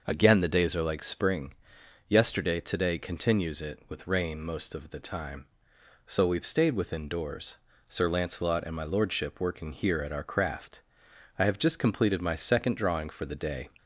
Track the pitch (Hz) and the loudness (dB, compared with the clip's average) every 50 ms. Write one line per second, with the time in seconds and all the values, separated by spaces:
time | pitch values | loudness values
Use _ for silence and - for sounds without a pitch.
0 | _ - - 76 107 107 110 98 90 80 90 90 87 82 - 85 80 80 80 78 | _ -4 0 6 6 8 8 6 4 4 2 2 2 2 0 0 0 -2 -2 -2
1 | - - - _ 101 95 95 80 67 69 - _ _ - - - - - - - | -2 -4 -2 _ 0 0 0 0 -6 -10 -14 _ _ -20 -20 -20 -20 -20 -20 -20
2 | _ _ 101 107 117 - - - 80 85 85 85 - - - 85 92 90 85 82 | _ _ 4 6 6 6 2 0 -2 0 -2 -2 -2 -4 -2 0 0 0 0 -2
3 | - - 87 80 - 113 110 104 87 82 76 - 78 76 - - - - 90 78 | -4 -6 -6 -2 2 2 2 2 2 -2 -4 -4 -6 -8 -8 -10 -12 -12 -12 -12
4 | - 90 95 92 87 82 78 78 78 85 82 76 - - - 80 80 80 - - | -4 -2 -2 0 0 -2 -6 -6 -6 -6 -4 -4 -4 -6 -6 -8 -10 -10 -14 -12
5 | - - - 85 78 71 69 69 67 _ _ _ _ _ _ _ _ - - _ | -10 -8 -8 -8 -8 -8 -10 -12 -16 _ _ _ _ _ _ _ _ -20 -20 _
6 | _ - - - 95 90 87 85 - - - 151 165 165 127 98 87 - - 80 | _ -4 2 2 4 4 2 0 0 0 2 2 2 2 2 0 -4 -4 -4 -8
7 | 76 73 85 85 80 71 - - - - - _ _ _ _ _ _ _ - - | -6 -4 -4 -4 -4 -6 -6 -6 -8 -8 -8 _ _ _ _ _ _ _ -2 0
8 | 90 85 85 87 90 87 - - 87 85 82 85 - - 80 80 78 78 90 104 | 0 2 2 0 0 -2 -2 -2 0 0 0 0 -2 -4 -6 -6 -4 -2 0 0
9 | 110 92 - - - 71 - - 90 87 - - 80 78 71 - - 95 85 76 | 0 0 0 -4 -4 -6 -4 -2 -4 -4 -2 -4 -10 -10 -6 0 0 0 2 0
10 | 73 73 76 71 71 - - 101 95 85 - - - - - - _ _ _ _ | -2 -4 -6 -6 -6 -2 0 0 0 0 -2 -8 -12 -18 -20 -20 _ _ _ _
11 | _ - - - - - _ - 95 101 98 - - - - - - 113 104 - | _ -20 -20 -20 -20 -18 _ 2 2 2 2 2 2 0 2 4 2 0 4 4
12 | 117 107 98 87 90 85 82 - - - 120 117 - 127 107 - 107 92 85 80 | 2 2 2 2 0 -2 -2 0 2 2 2 2 2 0 -2 0 0 0 0 0
13 | 78 78 - - 82 73 76 73 - 76 71 64 64 - _ _ _ | -4 -6 -6 -8 -6 -6 -6 -4 -4 -4 -4 -4 -8 -10 _ _ _